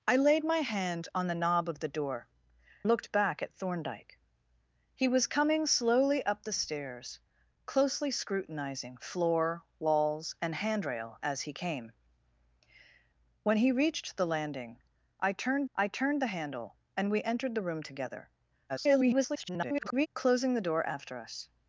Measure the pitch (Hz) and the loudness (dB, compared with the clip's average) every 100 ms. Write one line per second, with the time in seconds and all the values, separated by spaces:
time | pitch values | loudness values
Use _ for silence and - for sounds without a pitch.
0 | - 262 277 311 311 330 247 208 185 170 | 2 4 6 4 2 0 0 -2 -2 -4
1 | 170 185 180 170 170 175 170 156 147 151 | -4 -2 -2 0 2 2 0 -4 -4 -2
2 | 139 123 - _ _ _ _ - 208 226 | -4 -4 -8 _ _ _ _ -4 0 0
3 | - 208 196 147 - _ 185 175 143 110 | 2 0 0 -2 -8 _ -4 -2 -4 -8
4 | - - _ _ _ _ _ _ _ _ | -12 -20 _ _ _ _ _ _ _ _
5 | 262 254 - 285 302 311 311 - 233 240 | 2 2 2 2 4 4 2 2 4 4
6 | 277 285 208 208 214 196 - 151 139 123 | 4 2 0 -4 -4 -6 -4 -6 -6 -10
7 | - - _ _ _ _ - 269 277 - | -14 -16 _ _ _ _ -2 2 2 2
8 | 294 - - 196 - 156 139 135 127 127 | -4 -4 -2 -4 -4 -6 -6 -6 -10 -14
9 | - 180 170 165 160 170 _ _ 156 151 | -8 0 2 4 2 -2 _ _ 2 4
10 | 151 151 160 - 165 151 214 214 160 120 | 2 0 -8 -6 -4 -2 -2 -2 -2 -4
11 | 113 - 151 139 - 139 180 143 113 _ | -6 -6 -6 -4 -6 -6 -6 -6 -8 _
12 | _ _ _ _ _ _ _ - - _ | _ _ _ _ _ _ _ -20 -20 _
13 | _ _ _ _ 208 214 254 247 311 - | _ _ _ _ 2 4 4 4 2 0
14 | - - 175 160 151 131 117 117 _ _ | -10 -2 0 0 -2 -6 -10 -14 _ _
15 | _ _ 190 196 254 277 269 - 202 - | _ _ -2 0 -2 0 -2 -2 -2 0
16 | 269 294 254 185 147 131 110 _ _ - | 0 0 0 -2 -4 -6 -10 _ _ -4
17 | 202 208 214 233 262 226 180 160 151 135 | 0 0 0 -2 -2 -2 -2 -4 -6 -8
18 | 127 107 - _ _ _ _ 135 294 277 | -6 -8 -14 _ _ _ _ 0 4 6
19 | 254 254 262 294 - 175 175 285 - 247 | 6 4 2 -4 -6 -4 -2 -2 -2 0
20 | 311 - 254 247 254 240 175 160 - - | 0 0 2 2 2 0 0 0 -2 -6
21 | - 123 113 - - _ | -8 -12 -10 -14 -14 _